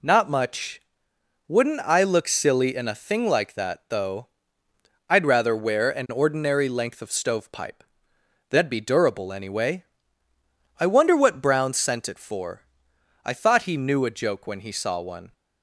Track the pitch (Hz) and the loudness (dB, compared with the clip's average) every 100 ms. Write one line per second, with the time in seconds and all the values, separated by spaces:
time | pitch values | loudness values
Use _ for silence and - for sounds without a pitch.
0 | 143 214 190 139 123 - - - _ _ | 4 2 2 -2 -2 -6 -10 -14 _ _
1 | _ _ _ _ - 180 285 302 - 170 | _ _ _ _ 0 2 2 -2 2 2
2 | 196 180 - - 147 131 131 127 117 107 | 4 2 2 0 2 2 0 -2 -6 -8
3 | - 214 233 123 101 - 95 85 _ 110 | -4 -2 0 0 -2 -6 -6 -8 _ -4
4 | 95 95 123 _ _ _ _ _ _ _ | -4 -8 -12 _ _ _ _ _ _ _
5 | _ 190 147 123 117 110 110 107 123 135 | _ 4 6 4 4 0 0 0 0 -2
6 | 120 120 151 151 147 143 135 120 120 - | -6 0 0 0 -2 0 0 -2 -6 -8
7 | 110 - - 110 - - - _ _ _ | -8 -4 -2 -4 -6 -12 -12 _ _ _
8 | _ _ _ _ _ 143 165 117 107 143 | _ _ _ _ _ 0 0 -6 0 2
9 | 156 104 92 98 98 104 123 180 _ _ | 2 0 -10 -10 -6 -2 -2 -4 _ _
10 | _ _ _ _ _ _ _ _ 175 233 | _ _ _ _ _ _ _ _ 2 4
11 | 330 330 269 160 139 131 131 131 - 120 | 4 4 2 2 0 2 0 -2 -4 -4
12 | - 95 - 101 90 87 _ _ _ _ | -8 -14 -10 -8 -8 -12 _ _ _ _
13 | _ _ - 127 220 233 185 156 131 139 | _ _ -10 -2 2 2 0 -4 0 0
14 | 123 107 110 101 - 98 104 98 - 90 | -2 -2 -6 -6 -8 -10 -10 -6 -4 -4
15 | 90 87 90 _ _ _ | -6 -12 -16 _ _ _